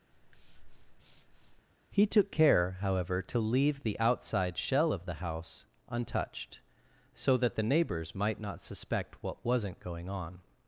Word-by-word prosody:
He 205 +1 +5
took 205 -1 +3
care, 95 - +5
however, 95 -2 0
to 120 - -2
leave 135 +6 +2
the 110 -1 -2
outside 95 -6 +1
shell 150 +4 +2
of 90 -2 -4
the 90 - -4
house 80 -1 -5 0.2
untouched, 105 - -4 0.5
so 130 - +4
that 120 -4 +1
the 110 - +1
neighbors 110 - +1
might 105 +2 -1
not 105 -2 -6
suspect - - -3
what - - -6
wasn't 115 -6 0
going 85 0 -7
on. 90 -2 -6
105 Hz, 135 wpm, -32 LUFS, 90-125 Hz, 0.5 s, He